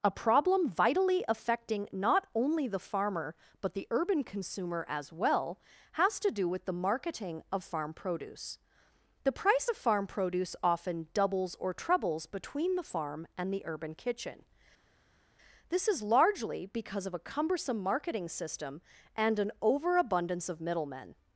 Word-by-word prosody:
A 205 - +5
problem 300 - +5
vitally 370 - +4
affecting 225 -2 -1
not 235 - +3
only 280 +5 +2
the 195 -4 -2
farmer 195 -4 -2 0.3
but 190 - -3
the 195 - -5
urban 335 - +2
consumer 185 -5 -4
as 150 +1 -5
well, 170 +6 +1 0.3
has 380 +6 +3
to 415 - +3
do 195 -5 0
with 185 +1 -3
the 185 - -2
marketing 195 - -2
of 195 -1 -1
farm 155 -2 -4
produce. 175 -1 -6 0.7
The 270 - +5
price 430 - +3
of 470 - +2
farm 210 - +2
produce 185 -2 -1
often 170 -1 +1
doubles 195 -3 +1
or 185 - -2
trebles 170 - +1
between 295 - -2
the 360 - -2
farm 160 - -5
and 185 +2 -2
the 195 - -3
urban 160 -1 -6
kitchen. 240 +5 -6 1.3
This 365 +5 +1
is 345 - +2
largely 240 - +4
because 200 -2 -5
of 185 - -9
a 175 - -4
cumbersome 300 - -1
marketing 215 - -1
system 155 -1 -6 0.3
and 220 -1 +3
an 205 0 +1
overabundance 215 - +2
of 170 -3 -6
middlemen. 155 -6 -4
200 Hz, 150 wpm, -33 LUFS, 175-275 Hz, 1.3 s, A